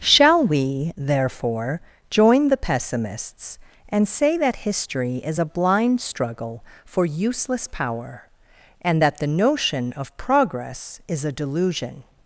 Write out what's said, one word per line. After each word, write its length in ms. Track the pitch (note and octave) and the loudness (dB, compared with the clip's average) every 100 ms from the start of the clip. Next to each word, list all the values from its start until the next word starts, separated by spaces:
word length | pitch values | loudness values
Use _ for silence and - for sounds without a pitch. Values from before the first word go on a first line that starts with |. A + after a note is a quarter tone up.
Shall 400 | - - C#4+ E4+ | 4 6 6 6
we, 500 | A#3 D3 C3+ C3+ D#3+ - | 4 2 0 -2 -4 -4
therefore, 800 | C#3 C#3+ C3 - A#2+ A2+ A#2+ E3 - _ _ | -2 0 0 -2 -4 -4 -4 -6 -10 _ _
join 380 | - G#3+ C4 D4 | 4 6 6 4
the 100 | C4+ | 0
pessimists 1000 | - C3+ - A#2+ A2 G#2 - _ - - - _ - | 0 -2 -2 -4 -4 -8 -14 _ -20 -18 -20 _ -4
and 200 | G#3 G#3 | 0 0
say 280 | - D4 | 2 2
that 320 | E4+ C4+ - G#3+ | 2 0 0 -4
history 540 | G3+ - C3+ B2 B2+ | -4 -4 -4 -2 -4
is 160 | D3+ D#3+ | -4 -2
a 80 | |
blind 540 | D#3 F3 F3+ G3+ A#3+ B3 | -2 0 2 4 2 0
struggle 640 | - - A#2+ A#2 A#2 A2+ - - | -2 -6 -6 -4 -10 -10 -16 -20
for 200 | - - | -6 0
useless 640 | F3 D3+ A3 B3 - B3+ - | 0 0 -2 -2 -4 -6 -6
power, 640 | - B2+ A#2 A#2+ B2 - _ _ _ - _ | -6 -4 -4 -8 -16 -20 _ _ _ -20 _
and 220 | F3 D#3+ | 0 4
that 160 | D3+ - | 2 2
the 100 | D3 | -2
notion 680 | D#3+ A#3 D4+ - C#3 A#3+ | 2 2 2 -2 -2 -4
of 220 | F#3 C3+ | -6 -10
progress 840 | - - C#4 A#3 B2 B2 B2 - - - | -10 0 2 2 -2 -10 -12 -16 -18 -8
is 180 | D#3+ | -4
a 60 | D3 | -4
delusion? 720 | C3+ C#3+ D3+ F#3 E3 B2+ C3+ - _ | -4 -4 0 0 -2 -8 -10 -20 _